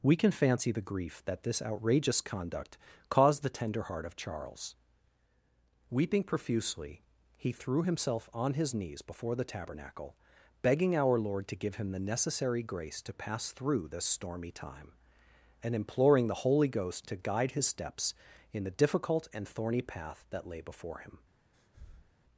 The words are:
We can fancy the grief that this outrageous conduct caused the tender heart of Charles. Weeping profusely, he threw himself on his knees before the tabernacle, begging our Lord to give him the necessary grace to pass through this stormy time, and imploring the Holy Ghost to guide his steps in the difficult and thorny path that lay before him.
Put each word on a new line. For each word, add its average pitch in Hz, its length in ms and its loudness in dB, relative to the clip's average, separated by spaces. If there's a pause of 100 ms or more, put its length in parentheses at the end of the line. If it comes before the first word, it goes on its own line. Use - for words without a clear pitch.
We 143 120 8
can 202 160 6
fancy 127 400 4
the 110 100 -2
grief 92 440 -6
that 92 180 -4
this - 180 -2
outrageous 113 600 2
conduct 85 580 -6 (300)
caused 143 340 6
the 139 80 0
tender 110 320 -4
heart 82 200 -6
of 85 120 -8
Charles. - 600 -8 (1160)
Weeping 113 320 2
profusely, 107 800 -2 (340)
he 123 140 -2
threw 135 320 0
himself 156 500 0
on 131 220 -2
his 147 200 0
knees 85 280 -4
before 117 340 -4
the 123 80 -2
tabernacle, 76 720 -10 (460)
begging 170 340 4
our 131 240 6
Lord 98 280 -2
to 104 80 -6
give 101 200 -4
him 101 160 -4
the 92 80 -2
necessary 117 640 0
grace 90 400 -8
to - 120 -10
pass - 380 -4
through 127 360 -2
this 87 180 -4
stormy 87 480 -4
time, 71 400 -14 (720)
and 117 100 -2
imploring 127 540 6
the - 180 -4
Holy 143 220 6
Ghost 113 400 -4
to 110 80 -4
guide 110 360 0
his 139 140 -2
steps - 500 -4 (380)
in 101 140 -4
the 95 60 -4
difficult 160 600 2
and 104 160 -6
thorny 117 340 -2
path 78 480 -10
that 90 180 -8
lay 82 120 -8
before 78 400 -12
him. - 200 -18 (1200)